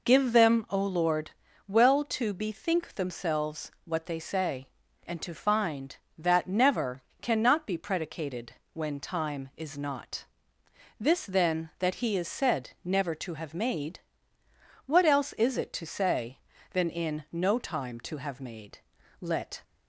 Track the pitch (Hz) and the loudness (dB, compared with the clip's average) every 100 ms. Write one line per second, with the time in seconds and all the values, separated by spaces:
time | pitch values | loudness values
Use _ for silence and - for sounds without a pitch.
0 | - 269 262 233 226 233 196 196 196 180 | 6 4 6 6 6 6 0 -2 0 2
1 | 165 156 156 _ _ _ - 208 247 277 | 2 0 -4 _ _ _ 0 6 6 4
2 | 294 - 220 185 214 - - 339 - - | 0 -4 -4 -2 -6 -4 0 0 0 -4
3 | 202 - 175 156 151 156 - _ - 160 | -4 -2 -2 0 -2 -6 -14 _ -4 -4
4 | 160 165 - 190 185 131 131 _ _ _ | -4 -8 -4 -2 -2 -4 -10 _ _ _
5 | - 170 - 165 - 214 190 143 135 - | -10 -8 -6 -4 0 2 0 -4 -10 -14
6 | _ - 170 180 - 202 269 208 131 127 | _ -4 2 2 2 4 4 4 -2 -4
7 | _ _ - 220 233 311 - 170 - 185 | _ _ -2 2 4 2 0 -6 -2 -2
8 | 156 - 147 123 120 - _ 160 151 143 | -2 -4 -6 -6 -10 -20 _ -6 -4 -4
9 | - 180 156 143 135 - 156 143 147 131 | -4 -2 -2 -4 -8 -10 -10 -6 -6 -6
10 | - - - _ _ _ _ _ - _ | -8 -14 -14 _ _ _ _ _ -20 _
11 | 233 349 - 185 170 160 165 _ 185 - | 0 0 0 2 2 0 -4 _ -2 0
12 | 233 196 170 - 269 151 - _ 175 190 | -2 0 -2 0 0 0 -4 _ -2 0
13 | 185 156 - 147 151 160 247 180 143 - | 0 -4 -6 -8 -8 -4 -2 -2 -6 -8
14 | _ _ _ _ _ _ - - - 320 | _ _ _ _ _ _ -20 -20 2 4
15 | 349 285 277 - 247 240 - - 160 - | 6 4 2 0 2 2 -4 -6 -10 -2
16 | 190 143 117 135 _ _ - 180 170 170 | 2 2 -2 -12 _ _ -6 -2 -2 -2
17 | 165 151 - 170 185 233 - 160 127 117 | -4 -4 -6 -2 0 0 -2 -4 -4 -8
18 | - 143 143 127 131 113 104 - _ _ | -8 -6 -6 -8 -10 -10 -14 -20 _ _
19 | _ _ 170 156 104 - _ _ | _ _ -4 -4 -4 -14 _ _